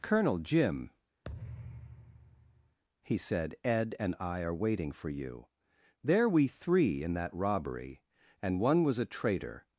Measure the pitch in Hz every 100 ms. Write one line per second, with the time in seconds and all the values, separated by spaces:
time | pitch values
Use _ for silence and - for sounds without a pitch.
0 | - 214 185 90 80 160 120 69 60 _
1 | _ _ - - - - - - - -
2 | - - - _ _ _ _ _ _ _
3 | - 104 - 95 78 - 127 113 113 -
4 | 101 - 90 90 85 85 110 104 76 -
5 | 80 71 65 62 58 _ _ _ _ _
6 | 127 196 240 165 135 - - 185 131 69
7 | 82 87 87 87 98 101 69 62 65 65
8 | _ _ _ _ 95 92 117 165 156 117
9 | 113 - 120 90 60 57 _